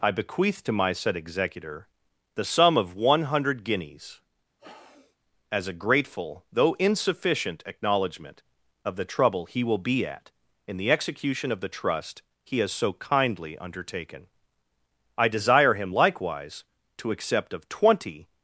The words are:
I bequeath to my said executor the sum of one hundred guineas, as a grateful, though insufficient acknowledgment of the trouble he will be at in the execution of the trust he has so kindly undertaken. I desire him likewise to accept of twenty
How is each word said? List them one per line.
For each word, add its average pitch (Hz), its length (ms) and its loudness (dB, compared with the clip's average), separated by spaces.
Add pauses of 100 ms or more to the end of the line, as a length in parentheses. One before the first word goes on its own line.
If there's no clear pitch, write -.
I 104 60 4
bequeath 180 540 -2
to - 80 -2
my 95 220 2
said 92 220 -2
executor 82 720 -6 (460)
the 104 120 -4
sum 165 300 6
of 90 200 0
one 139 300 4
hundred 139 380 -2
guineas, 85 560 -6 (1300)
as 101 160 -2
a 95 60 -6
grateful, 90 800 -2
though 131 220 4
insufficient 180 880 0
acknowledgment 95 800 -2 (420)
of 98 100 -4
the 95 100 -4
trouble 95 420 0
he 123 160 -4
will 113 160 2
be 117 260 0
at 71 240 -12 (380)
in 95 100 -8
the 101 140 0
execution 143 600 -2
of 98 100 -4
the 95 80 -4
trust - 520 -4 (220)
he 131 160 -2
has 101 120 2
so 104 220 0
kindly 101 640 -2
undertaken. 87 720 -10 (880)
I 117 120 2
desire 120 440 6
him 98 220 -4
likewise 87 720 -2 (340)
to 110 140 -4
accept - 400 -2
of 85 160 -12
twenty 180 580 0 (160)